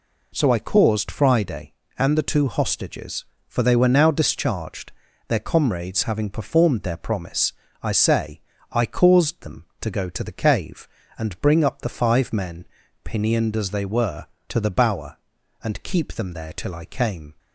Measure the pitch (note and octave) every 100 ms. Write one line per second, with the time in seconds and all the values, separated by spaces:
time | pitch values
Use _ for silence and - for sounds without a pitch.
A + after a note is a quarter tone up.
0 | _ _ _ - C#3+ A#2 - G#3 D3 G#2+
1 | - - C#3 B2 F#2+ D2 D2+ _ _ -
2 | C3+ D3+ D3+ D3+ C#3 - B2+ - A#2 -
3 | - - - _ _ - A#2 A#2+ B2 C3+
4 | D#3+ D3 D3 - C#3 F#2+ D#2+ - - -
5 | _ _ _ A2+ - E3 C#3 F2 F2+ F#2+
6 | - G#2+ G#2+ - - E3 E3+ A#2 F#2 E2
7 | - G2+ E2 - - _ _ _ A2 G#2
8 | - C3+ D2 D2 _ _ _ A#2+ A#2+ -
9 | F3+ F3+ D#3 - - - - _ A2+ G2
10 | F#2 - F2 - D#3 A#2+ D#2 - - _
11 | _ - A2 - D3 D#3 D3 - B2 -
12 | A#2 A#2+ B2+ G#2+ F2+ E2+ - _ _ _
13 | - G#2+ G#2+ A2+ A2+ G#2+ G2 G2+ G2 A2+
14 | G#2+ D2+ - _ _ A#2+ G#2 F#2 A#2+ F2+
15 | D2 - _ _ _ _ A2 G#2 - F#3
16 | D#3 - F#2+ E2 D#2+ - G#2 E2+ E2 -
17 | A#2 F2 D2+ - _